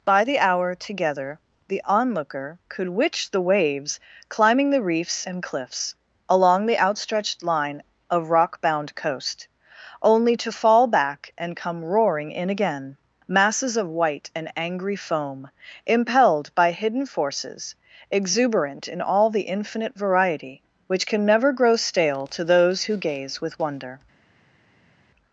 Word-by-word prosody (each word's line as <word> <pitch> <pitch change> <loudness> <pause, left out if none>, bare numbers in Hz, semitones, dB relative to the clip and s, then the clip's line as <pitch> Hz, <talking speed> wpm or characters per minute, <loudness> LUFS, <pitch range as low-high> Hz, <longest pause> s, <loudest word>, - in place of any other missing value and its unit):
By 200 0 +5
the 275 +4 0
hour 180 -1 +2
together 150 -7 -5 0.3
the 195 0 -4
onlooker 160 - -1
could 185 -2 -6
witch 260 - -1
the 195 - -1
waves 150 -7 +1 0.3
climbing 235 +6 +4
the 275 -1 +3
reefs 170 -2 -2
and 180 -1 -8
cliffs 125 -7 -6 0.3
along 185 +2 +5
the 230 - +2
outstretched 210 +2 -1
line 145 -4 -2 0.3
of 170 -2 0
rock 165 +1 +2
bound 150 -3 -1
coast, 470 - -5 0.6
only 225 +2 +5
to 225 0 -5
fall 225 +3 +5
back 145 - 0
and 170 +1 -7
come 170 -1 -7
roaring 165 -4 0
in 180 +1 -4
again, 150 -10 -3 0.3
masses 215 +6 +2
of 215 -5 0
white 160 -3 -2
and 160 -1 -7
angry 185 +4 -4
foam, 140 -6 -6 0.4
impelled 230 - +3
by 175 -1 +4
hidden 220 +9 -3
forces, - - -6 0.4
exuberant 200 - 0
in 170 - -8
all 205 +5 +3
the 210 -4 -2
infinite 210 +4 -5
variety 185 -9 0 0.3
which 185 -1 -1
can 210 -2 0
never 225 +7 +5
grow 240 -3 +4
stale 150 -11 0
to 140 +6 -6
those 175 +1 +4
who 215 -1 -2
gaze 140 -7 -5
with 160 -1 -7
wonder. 135 -4 -6
185 Hz, 140 wpm, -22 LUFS, 160-215 Hz, 0.6 s, By